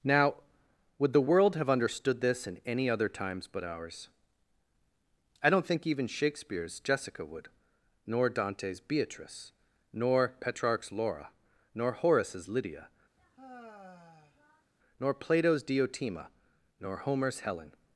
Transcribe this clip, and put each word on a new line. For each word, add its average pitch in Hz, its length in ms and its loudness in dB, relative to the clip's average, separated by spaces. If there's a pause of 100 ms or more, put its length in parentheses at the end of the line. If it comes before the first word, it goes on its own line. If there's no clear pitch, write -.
Now, 143 320 6 (600)
would 139 160 2
the 139 160 6
world 185 300 6
have 147 120 0
understood 123 520 2
this 123 260 0
in 92 180 -8
any 123 240 -2
other 110 200 0
times 95 420 -6
but 90 140 -8
ours? 82 440 -10 (1300)
I 143 60 6
don't 175 160 4
think 165 220 -2
even 135 200 0
Shakespeare's 95 720 -4
Jessica - 460 -4
would, 78 240 -12 (580)
nor 120 220 0
Dante's 98 520 -4
Beatrice, - 720 -6 (400)
nor 127 480 2
Petrarch's 120 500 -2
Laura, 98 400 -4 (440)
nor 120 180 0
Horace's 104 560 2
Lydia, 101 400 -6 (2000)
nor 135 120 0
Plato's 160 500 2
Diotima, 127 640 -2 (500)
nor 98 200 -6
Homer's 135 420 -2
Helen.' 82 360 -8 (200)